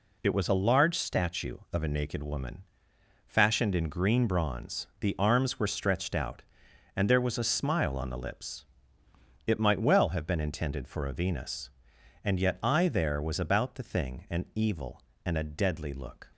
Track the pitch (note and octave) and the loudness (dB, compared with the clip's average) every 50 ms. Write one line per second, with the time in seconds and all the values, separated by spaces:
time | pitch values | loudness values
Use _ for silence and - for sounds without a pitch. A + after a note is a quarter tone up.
0 | _ _ _ _ - G#2 F2+ G2 F2 - G2 F#2+ F#2+ A2+ B2 C3+ D#3 E3+ E3+ - | _ _ _ _ -2 2 2 2 2 2 2 2 4 4 6 6 4 4 2 -4
1 | - - - - F2+ E2+ - - - C2 - - - _ - E2+ D#2+ D2+ D2 D2 | -6 -2 0 0 0 0 -2 -4 -6 -6 -8 -8 -10 _ -2 -2 0 0 0 0
2 | D2 C#2+ - D2 C#2+ D2 D2 C#2 C2 A#1+ - - - _ _ _ _ _ _ _ | -2 -2 -4 -6 -4 -4 -4 -4 -4 -6 -8 -12 -16 _ _ _ _ _ _ _
3 | _ _ _ _ _ _ - G#2+ G#2 G#2+ G#2+ - A#2+ G#2 F2+ E2+ E2 D2+ - F2 | _ _ _ _ _ _ 2 2 4 4 4 0 0 2 2 0 0 -2 -2 0
4 | F2+ G2+ A#2 B2 B2 G#2 F#2 F2 D#2+ D2 B1 A#1 A1+ - - - - _ _ _ | 2 2 4 2 2 2 2 0 0 0 -4 -6 -10 -10 -10 -10 -10 _ _ _
5 | - G2+ - - G2 G#2+ A#2 B2+ C3+ B2 - - G#2+ G2 - - - G2+ F#2+ F2+ | -2 -2 0 2 2 4 4 2 2 0 -2 -2 -2 -2 -2 -2 0 0 0 0
6 | - - - D#2+ C2+ A1+ - - - _ _ _ - - - - _ _ _ F#2+ | -2 -4 -2 -2 -2 -4 -6 -12 -18 _ _ _ -20 -20 -20 -20 _ _ _ 0
7 | G2 G#2 B2+ B2+ B2 B2 A2+ - A#2 - - - - C#3+ D#3+ E3+ B2 D2+ C2+ C2+ | 4 4 4 4 4 0 -2 -2 -2 -2 -2 -2 -2 0 0 0 0 0 -2 -4
8 | C2 B1+ B1 B1 B1 B1 - _ - - - - - _ _ _ _ _ _ _ | -4 -4 -6 -6 -6 -8 -8 _ -14 -14 -14 -14 -18 _ _ _ _ _ _ _
9 | _ _ - - - _ - _ _ - A2 - A2 G#2 G#2 F2 A2 C3+ F3+ G3+ | _ _ -20 -20 -20 _ -20 _ _ -2 0 2 4 2 4 4 4 4 4 4
10 | A#2+ D2+ E2 E2+ D2+ - F2+ D#2+ D#2 D2 - - D2+ D2 C#2+ C#2+ B1 - - D#2 | 4 2 0 -4 -2 0 0 0 0 -2 -2 -2 -4 -2 -2 -4 -6 -6 -6 -4
11 | C#2+ C#2 C2 D2 F2 F#2 F2 B1+ - - - - - - _ _ _ _ _ _ | -4 -4 -2 -2 0 0 0 -2 -4 -8 -10 -10 -12 -14 _ _ _ _ _ _
12 | - - _ - - G#2 F#2+ F2+ F#2 F2+ F2+ - - A#2 C#3+ D#3+ F#3 E3+ A#2 G2 | -20 -20 _ -6 -2 -2 0 2 2 0 0 0 0 0 2 2 2 2 2 2
13 | D#2+ D2+ D2 D2 D2 D#2+ D#2 - E2+ E2 G2 G#2+ A#2+ - - - - - - F2+ | 2 2 0 0 0 -2 -2 -2 0 2 2 2 2 -2 -6 -12 -12 -2 -2 -2
14 | D2 B1+ B1+ C#2+ - - E2+ E2+ F2 - _ G#2+ A2 A2 G2 D#2 C2+ A#1+ A#1+ - | -2 -2 -6 -10 -8 -4 -2 -2 -2 -4 _ 0 0 0 0 -2 -6 -8 -10 -12
15 | _ _ _ _ _ F#2+ E2+ D#2+ D#2 D2+ D2+ D#2 G2+ F#2+ E2+ - D2+ D2 C#2 C2+ | _ _ _ _ _ 0 0 0 -2 -4 -2 0 0 0 0 -2 -6 -6 -6 -6
16 | C2 A#1 - _ - - - | -8 -10 -12 _ -20 -20 -20